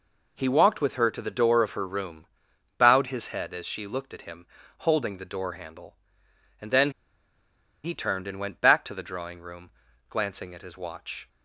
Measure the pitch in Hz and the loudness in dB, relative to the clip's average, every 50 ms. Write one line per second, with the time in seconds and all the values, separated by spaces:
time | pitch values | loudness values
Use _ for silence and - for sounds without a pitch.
0 | _ _ _ _ _ _ _ - 135 131 127 147 175 214 208 - 151 131 - 127 | _ _ _ _ _ _ _ -2 0 2 6 6 6 6 6 2 -2 -2 2 2
1 | 120 113 - - 110 107 95 120 120 117 120 117 110 101 - 107 98 92 92 101 | 2 2 2 -2 -6 -4 2 2 4 6 6 4 4 2 0 -6 -6 -4 -4 -4
2 | 98 87 82 80 78 _ _ _ _ _ _ _ _ _ _ _ 123 120 127 135 | -4 -4 -8 -14 -20 _ _ _ _ _ _ _ _ _ _ _ 8 8 8 6
3 | 135 - 131 123 - - - 101 90 82 90 90 87 - - - 104 101 110 135 | 4 0 -6 -6 -6 -6 -6 -6 -6 -6 -8 -8 -8 -8 -8 -8 -8 -6 -6 -6
4 | 135 _ - 87 - 98 85 85 87 _ - - - - _ _ - 165 160 - | -6 _ -16 -14 -12 -14 -14 -14 -16 _ -20 -20 -20 -20 _ _ 2 2 2 2
5 | 120 107 98 90 92 90 - 95 95 92 85 82 85 80 82 87 87 87 _ _ | 0 -2 -6 -6 -10 -8 -6 -4 -4 -4 -6 -8 -14 -14 -14 -16 -16 -18 _ _
6 | _ _ _ _ _ _ _ _ _ _ _ _ 110 107 131 131 139 147 135 _ | _ _ _ _ _ _ _ _ _ _ _ _ -4 2 4 4 4 4 0 _
7 | _ _ _ _ _ _ _ _ _ _ _ _ _ _ _ _ - 165 170 - | _ _ _ _ _ _ _ _ _ _ _ _ _ _ _ _ -8 -8 -6 -4
8 | - 110 98 95 92 98 95 98 101 101 - _ - 131 147 160 - - 107 95 | -4 -4 -4 -2 -4 -8 -6 -6 -6 -8 -6 _ 6 6 6 6 2 -10 -10 -10
9 | 90 - 95 90 85 85 87 87 85 87 87 87 87 90 _ _ _ _ _ _ | -8 -8 -8 -8 -8 -8 -12 -12 -12 -14 -14 -14 -16 -20 _ _ _ _ _ _
10 | _ _ - 113 104 101 95 - 101 90 87 87 98 90 82 92 90 85 82 85 | _ _ -2 -2 -2 -2 -4 -8 -10 -10 -10 -12 -14 -14 -10 -8 -8 -8 -8 -10
11 | _ - - - - _ _ _ | _ -12 -12 -12 -14 _ _ _